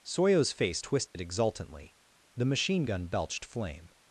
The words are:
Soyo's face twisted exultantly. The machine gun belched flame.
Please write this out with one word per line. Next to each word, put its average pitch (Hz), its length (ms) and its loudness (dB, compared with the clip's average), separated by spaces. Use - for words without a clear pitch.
Soyo's 180 480 4
face 92 300 0
twisted - 400 -4
exultantly. 87 760 -4
The 120 120 0
machine 151 380 2
gun 95 260 -2
belched 87 380 -4
flame. 82 500 -8